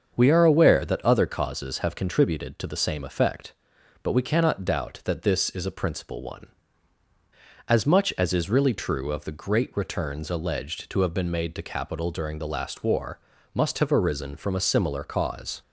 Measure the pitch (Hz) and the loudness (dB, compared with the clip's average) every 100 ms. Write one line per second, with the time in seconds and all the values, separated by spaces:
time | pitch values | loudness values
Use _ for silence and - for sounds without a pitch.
0 | _ - 123 165 170 151 151 76 76 - | _ 4 6 6 6 8 8 6 2 0
1 | 117 117 87 - 71 65 67 - 85 - | 4 4 2 0 -4 -4 -6 -4 -4 -2
2 | 92 - 123 78 71 - 80 80 - 76 | -2 2 2 2 -6 -8 -8 -4 -2 -4
3 | 69 - 123 - - _ _ _ _ _ | -8 0 0 0 -16 _ _ _ _ _
4 | - 120 127 160 165 - 90 76 57 - | 0 0 2 0 2 0 -2 -2 -2 -8
5 | - 82 104 92 - 95 92 - 87 78 | -6 -2 0 0 -2 -4 -6 -4 -4 -4
6 | - 60 64 - - _ _ _ _ _ | -10 -10 -10 -12 -18 _ _ _ _ _
7 | _ _ _ _ - - - 117 131 185 | _ _ _ _ -20 -20 0 2 4 2
8 | - - 90 90 82 120 139 107 - 71 | 2 -2 0 0 2 2 2 0 -2 -2
9 | 67 73 - 76 - 107 131 - 95 - | -2 -4 -6 -10 0 0 0 -4 -4 -4
10 | 76 73 78 87 85 69 69 - - 98 | -4 -6 -4 -4 -2 -4 -6 -10 -4 0
11 | 90 90 87 85 85 - - - - 76 | 0 0 -2 -2 -2 -6 -8 -8 -6 -4
12 | 85 85 78 78 78 71 67 - 113 85 | -4 -4 -6 -6 -6 -6 -6 -4 -2 -2
13 | - - _ _ _ 101 151 - 147 135 | -2 -14 _ _ _ -2 -2 0 2 2
14 | 90 69 71 71 101 92 - 123 82 71 | 2 -2 -6 -6 -2 0 2 2 0 -2
15 | - 98 73 - - - _ | -4 -2 -2 -4 -10 -12 _